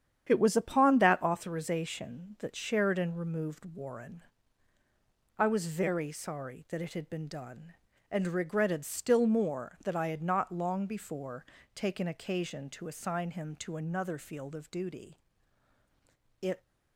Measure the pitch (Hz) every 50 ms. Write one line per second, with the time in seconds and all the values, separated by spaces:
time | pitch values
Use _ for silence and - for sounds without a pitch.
0 | _ _ _ _ _ - 233 - 214 220 - 226 220 - - 262 269 277 277 247
1 | 208 180 185 - - 165 175 - - 180 165 165 156 - 170 165 165 - - -
2 | - - 120 156 175 196 208 _ - - - - - - 233 214 202 196 185 185
3 | 180 170 170 170 170 170 165 160 156 156 151 - - 180 160 139 139 135 123 117
4 | 120 - 175 170 - _ _ _ _ _ _ _ _ _ _ _ _ _ _ _
5 | _ _ _ _ _ _ _ - 214 220 220 214 170 165 156 165 185 190 180 170
6 | 156 147 151 - - - 151 143 135 131 127 - 156 _ - 160 170 160 - 170
7 | 151 _ 165 160 160 143 - 147 127 123 127 143 156 170 170 _ _ _ _ _
8 | _ _ - 202 185 175 165 180 180 156 - 214 214 190 175 151 147 - - -
9 | - - 240 233 240 220 220 233 208 160 143 131 117 - - - - 196 175 170
10 | 160 160 160 151 160 175 185 190 - - 180 175 175 175 185 190 196 196 220 202
11 | - - 160 139 139 131 120 127 - - - - - _ _ - - 196 180 -
12 | 185 175 156 - - - 185 180 175 - - 143 139 135 - - 175 170 - -
13 | - 190 170 175 175 170 160 180 156 156 151 - - - 160 156 156 165 175 185
14 | 190 185 165 139 - - 147 147 135 139 156 156 151 - - 175 190 185 147 123
15 | 117 - 165 _ _ _ _ _ _ _ _ _ _ _ _ _ _ _ _ _
16 | _ _ _ _ _ _ _ _ - 185 185 - _ _ _ _ _ _ _